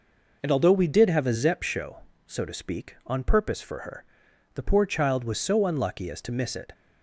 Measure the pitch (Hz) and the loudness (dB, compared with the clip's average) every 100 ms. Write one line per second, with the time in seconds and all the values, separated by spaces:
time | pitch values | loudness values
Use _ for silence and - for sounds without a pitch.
0 | _ _ _ _ 143 139 170 190 175 185 | _ _ _ _ 0 4 6 4 4 4
1 | 214 160 127 113 143 180 - - 71 - | 6 4 2 2 0 0 -4 -6 -8 -14
2 | - _ _ - 87 - - 85 - - | -20 _ _ -8 -8 -8 -8 -8 -8 -18
3 | - 131 131 214 - - - 71 - - | -6 -4 4 2 2 -6 -6 -10 -10 -14
4 | _ _ _ _ _ - - 202 202 - | _ _ _ _ _ -8 2 2 2 0
5 | 143 131 117 107 - 214 190 151 98 - | 0 0 -2 -4 0 0 2 0 -2 -4
6 | 90 76 - 123 120 92 - - _ _ | -10 -8 -6 -4 -4 -6 -12 -20 _ _